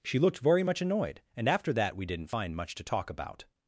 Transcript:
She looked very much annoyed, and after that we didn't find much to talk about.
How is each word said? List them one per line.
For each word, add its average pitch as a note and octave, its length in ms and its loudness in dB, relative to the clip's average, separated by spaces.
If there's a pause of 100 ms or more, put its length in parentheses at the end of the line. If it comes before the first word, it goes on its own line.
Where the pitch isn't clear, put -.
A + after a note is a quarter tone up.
She - 140 -2
looked E3+ 220 4
very E3+ 240 4
much F3+ 180 0
annoyed, F3+ 400 -2 (140)
and A#2 120 0
after E3 260 2
that G#2+ 220 2
we F#2+ 120 -4
didn't E2 260 -4
find F#2+ 240 -2
much E2+ 220 -6
to - 80 -12
talk G2+ 260 -4
about. - 360 -10 (200)